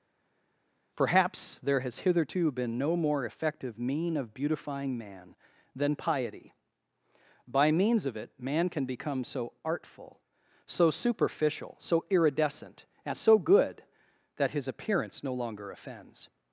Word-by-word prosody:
Perhaps -, -, +2 dB
there 140 Hz, -1 st, +3 dB
has 125 Hz, -2 st, -6 dB
hitherto 175 Hz, -2 st, +2 dB
been 125 Hz, -2 st, -3 dB
no 150 Hz, +6 st, +1 dB
more 150 Hz, -6 st, +1 dB
effective 130 Hz, -2 st, -5 dB
mean 155 Hz, +7 st, -1 dB
of 120 Hz, -7 st, -4 dB
beautifying 140 Hz, -2 st, -3 dB
man 95 Hz, -5 st, -13 dB, 0.4 s
than 145 Hz, +2 st, +1 dB
piety, 140 Hz, -6 st, -3 dB, 0.9 s
by 145 Hz, +3 st, +4 dB
means 205 Hz, +3 st, +3 dB
of 125 Hz, -5 st, -3 dB
it 105 Hz, -, -8 dB
man 150 Hz, +8 st, 0 dB
can 145 Hz, -5 st, -2 dB
become 130 Hz, +1 st, -4 dB
so 120 Hz, -1 st, -5 dB
artful, -, -, -7 dB, 0.4 s
so 170 Hz, -2 st, +4 dB
superficial, 160 Hz, -4 st, -1 dB
so 165 Hz, -1 st, +1 dB
iridescent, 155 Hz, -4 st, +1 dB, 0.2 s
and -, -, -4 dB
so 220 Hz, -1 st, +8 dB
good, 400 Hz, -, +4 dB, 0.5 s
that -, -, +2 dB
his 145 Hz, -3 st, -3 dB
appearance 195 Hz, -, -2 dB
no 130 Hz, -2 st, -2 dB
longer 110 Hz, -5 st, -6 dB
offends. -, -, -14 dB
145 Hz, 130 wpm, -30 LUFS, 125-165 Hz, 0.9 s, so